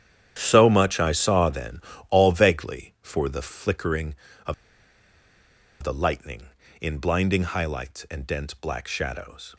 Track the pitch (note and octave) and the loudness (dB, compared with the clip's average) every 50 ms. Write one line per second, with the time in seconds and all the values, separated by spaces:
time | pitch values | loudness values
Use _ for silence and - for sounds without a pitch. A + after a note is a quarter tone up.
0 | _ _ _ _ _ _ _ - - - - A2+ A2+ A#2 G#2+ G2 F#2+ F#2+ - - | _ _ _ _ _ _ _ -8 -2 6 8 8 8 8 6 6 4 2 0 -2
1 | E2+ D#2+ D#2 - - - G2+ F#2 E2+ D#2+ C#2 C#2 A#1+ A1 B1 - - - - - | 0 0 0 0 0 2 2 4 2 2 0 -4 -10 -10 -14 -16 -18 -20 -20 -20
2 | - _ - F#2+ F#2+ F#2+ F2 E2+ G#2+ G2 E2+ D2+ - - - B1 - - _ _ | -6 _ 4 6 6 6 6 6 4 4 4 0 -8 -10 -12 -12 -14 -20 _ _
3 | _ - - E2 C#2+ C2+ C2+ C2 - - - - - G#2+ G2 - - E2+ D#2+ D#2+ | _ -8 -4 -4 -4 -2 -4 -6 -10 -10 -16 -8 -4 -4 -4 -4 -4 -4 -4 -4
4 | D#2+ D#2 C#2+ _ - - - - - - - _ _ _ _ _ _ _ _ _ | -6 -8 -10 _ -18 -20 -20 -14 -10 -10 -10 _ _ _ _ _ _ _ _ _
5 | _ _ _ _ _ _ _ _ _ _ _ _ _ _ _ _ - - C2 C#2 | _ _ _ _ _ _ _ _ _ _ _ _ _ _ _ _ -8 -8 -4 -2
6 | F2+ E2 D#2+ - - C#2+ B1+ G#1+ B1 B1+ _ _ _ - - _ - D#2+ D2+ C#2+ | -2 -2 -2 -4 -10 -16 -16 -16 -16 -20 _ _ _ -20 -16 _ -8 -6 -6 -4
7 | - E2+ E2+ F2+ F#2+ F#2+ G2 F#2 F2+ E2 - F#2 E2 D#2 D2 B1+ B1 - _ - | -2 0 0 2 2 2 2 0 0 -2 -4 -4 -4 -4 -6 -8 -10 -12 _ -20
8 | - _ - D2 C2 - E2 C#2+ C#2 C2+ - _ - D#2+ C2 B1+ - - - - | -16 _ -12 -12 -8 -6 -6 -6 -6 -10 -12 _ -8 -8 -8 -8 -10 -10 -8 -6
9 | - C2+ A#1+ - - - - - - - - | -6 -6 -6 -10 -14 -16 -18 -20 -20 -20 -20